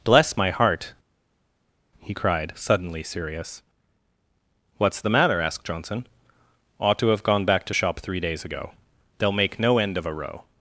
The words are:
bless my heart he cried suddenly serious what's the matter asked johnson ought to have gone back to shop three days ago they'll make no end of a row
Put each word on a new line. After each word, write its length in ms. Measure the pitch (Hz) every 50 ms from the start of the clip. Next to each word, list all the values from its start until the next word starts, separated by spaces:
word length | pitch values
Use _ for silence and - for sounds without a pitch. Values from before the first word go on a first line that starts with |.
| _
bless 320 | - 113 151 117 - -
my 140 | - 98 92
heart 440 | 92 - 117 104 87 - - - - _ _ _ _ _ _ _ _ _ _ _ _ _ _ _ _ _ _ _ _ _
he 120 | - - 101
cried 400 | - - 98 87 80 78 80 -
suddenly 480 | - - - 110 87 87 87 82 80 78
serious 600 | - - 87 82 76 78 82 82 - - - _ _ _ _ _ _ _ _ _ _ _ _ _ _ _ _ _ _ _ _ _ _ _
what's 240 | _ 104 98 - -
the 80 | - 107
matter 320 | 110 131 170 165 98 87
asked 240 | 82 78 - - _
johnson 420 | - 85 82 80 - 104 120 123 _ _ _ _ _ _ _ _ _ _ _ _ _ _ _
ought 200 | - 104 104 -
to 80 | 123
have 160 | 113 110 101 -
gone 220 | - 104 101 98
back 200 | 98 98 92 -
to 100 | - 98
shop 260 | - - 90 85 -
three 200 | - - 92 92
days 240 | 85 82 80 78 -
ago 280 | 76 76 69 65 - - _ _ _ _ _ _ _ _ _
they'll 140 | 110 101
make 260 | 98 104 101 95 - -
no 200 | 110 120 123 117
end 180 | 104 101 92
of 100 | 90 82
a 80 | 82 78
row 300 | 78 71 - - - - _ _ _